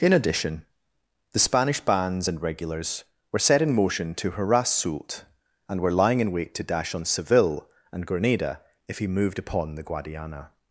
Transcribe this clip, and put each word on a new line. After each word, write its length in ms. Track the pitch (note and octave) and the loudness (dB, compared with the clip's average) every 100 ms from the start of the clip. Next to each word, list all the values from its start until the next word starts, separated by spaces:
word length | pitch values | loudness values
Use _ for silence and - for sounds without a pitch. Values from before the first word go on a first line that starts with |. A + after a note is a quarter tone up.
In 120 | F3+ | 6
addition, 520 | F#3 E2+ D#2 E2 D#2+ - _ _ _ _ _ _ | 4 4 0 -4 -6 -12 _ _ _ _ _ _
the 120 | A2 | 0
Spanish 360 | - B2+ C3+ C#3+ | 2 2 2 0
bands 480 | - G2 F#2 F#2 F#2 | 2 2 2 -2 -2
and 120 | E2 | -2
regulars 640 | E2 D#2+ E2 D#2+ D#2+ - - _ _ | -4 -4 -6 -6 -6 -10 -14 _ _
were 160 | G#2 - | -2 4
set 160 | C#3+ | 4
in 100 | D#3 | 4
motion 400 | A#2 F#2+ - E2+ | 2 2 0 -6
to 220 | E2 F#2+ F2+ | -4 -6 -2
harass 340 | G2 A#2+ B2 | 2 2 2
Soult, 540 | - F2+ D2+ - - - _ _ _ - | -2 -2 -4 -8 -14 -16 _ _ _ -8
and 140 | F#2+ | -2
were 180 | F2 F2 | 2 4
lying 200 | G#2 B2 | 4 4
in 120 | A2 | 0
wait 220 | F2 E2 | -2 -4
to 80 | - | -6
dash 300 | - E2+ E2 | -4 -4 -4
on 100 | F2 | -6
Seville 640 | E2 - D#2+ B2 F#2 D2 - _ _ | -4 -6 4 4 6 0 -8 _ _
and 140 | F2+ | -10
Grenada 560 | F2 F2+ A2+ A2 D2+ C#2 _ _ - | -4 0 2 0 -2 -6 _ _ -12
if 120 | - | -6
he 80 | G2+ | -2
moved 320 | F#2+ G2+ F#2+ | 0 0 -2
upon 340 | - F#2+ D#2 | -4 -4 -4
the 100 | D#2 | -8
Guadiana. 680 | D2+ D#2 D2+ D#2 D#2 D2 C#2+ _ _ | -8 -8 -8 -10 -10 -12 -16 _ _